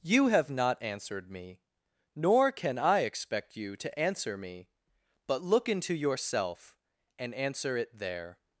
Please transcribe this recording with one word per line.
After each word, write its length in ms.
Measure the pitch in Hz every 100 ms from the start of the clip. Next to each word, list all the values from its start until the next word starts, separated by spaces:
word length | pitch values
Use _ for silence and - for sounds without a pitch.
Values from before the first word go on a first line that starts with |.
You 260 | 160 247 269
have 220 | 208 143
not 320 | 131 123 127
answered 480 | 113 101 - 98 92
me, 320 | 95 90 90 _ _ _ _ _
nor 360 | 151 165 240 269
can 260 | - 156 127
I 240 | 151 196
expect 540 | 113 - - 107 -
you 200 | - 101 101
to 220 | - -
answer 380 | 170 196 - 98
me; 300 | 92 90 90 _ _ _ _ _ -
but 140 | 135
look 280 | 175 220 240
into 240 | 196 -
yourself 840 | 165 143 131 - 113 92 87 - _ _ _ _ -
and 160 | 123
answer 420 | 117 139 139 139 123
it 200 | 117 110
there. 420 | 98 87 85 87 _ _